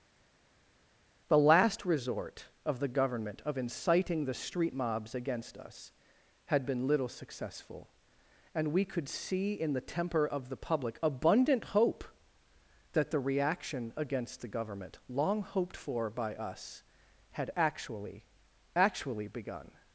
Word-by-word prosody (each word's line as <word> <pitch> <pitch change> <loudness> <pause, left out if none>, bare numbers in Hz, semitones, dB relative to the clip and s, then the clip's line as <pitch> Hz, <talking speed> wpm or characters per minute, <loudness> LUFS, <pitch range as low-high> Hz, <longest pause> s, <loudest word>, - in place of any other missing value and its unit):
The 150 - +8
last 180 +9 +7
resort 140 -9 -2 0.2
of 140 -3 -1
the 140 - +1
Government 120 -6 -1
of 150 -2 -2
inciting 165 +6 +2
the 130 -1 -2
street 170 +4 -1
mobs 115 -3 -3
against 125 -2 -4
us - - -14 0.6
had 140 -3 +2
been 130 -1 -1
little 140 -4 +3
successful, - - -11 0.6
and 155 -1 0
we 190 +3 +4
could 170 -7 -4
see 195 +2 -1
in 160 -6 -1
the 130 - 0
temper 170 0 0
of 135 -3 -5
the 130 - -5
public 130 -8 -2
abundant 205 - +5
hope 215 +3 +3 0.9
that 155 -3 +2
the 155 - +2
reaction 135 -3 -1
against 130 -4 -3
the 120 - -8
Government, 100 -4 -7
long 155 +12 +1
hoped 185 -2 -3
for 115 -2 -3
by 110 -1 -4
us, - - -9 0.5
had - - -4
actually - - -2 0.5
actually 135 - +2
begun. - - -10
140 Hz, 130 wpm, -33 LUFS, 125-170 Hz, 0.9 s, The